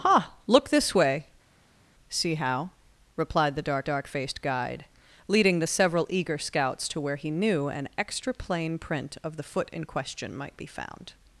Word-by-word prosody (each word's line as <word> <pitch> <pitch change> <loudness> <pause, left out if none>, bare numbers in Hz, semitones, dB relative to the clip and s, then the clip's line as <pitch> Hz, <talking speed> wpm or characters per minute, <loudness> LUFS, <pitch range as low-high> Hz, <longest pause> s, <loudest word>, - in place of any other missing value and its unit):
"Huh! 375 0 +7 0.2
look 265 +6 +7
this 295 -7 +4
way, 145 -5 +4 0.8
see 170 -2 +1
how," 150 +2 -2 0.4
replied 155 -3 +1
the 150 - -3
dark 145 -1 -2
dark 140 -2 -3
faced 135 -2 -5
guide, 130 -4 -3 0.4
leading 195 -3 +6
the 165 - +1
several 170 0 +3
eager 175 -4 -1
scouts 145 -2 -1
to 160 - -5
where 145 -1 -2
he 155 +2 -6
knew 165 -3 +1
an 140 -1 -6
extra 250 +5 -2
plain 165 -7 -3
print 145 -4 -6
of 160 0 -8
the - - -5
foot - - -4
in - - -7
question - - -7
might - - -10
be - - -11
found. - - -12
160 Hz, 175 wpm, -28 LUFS, 145-180 Hz, 0.8 s, Huh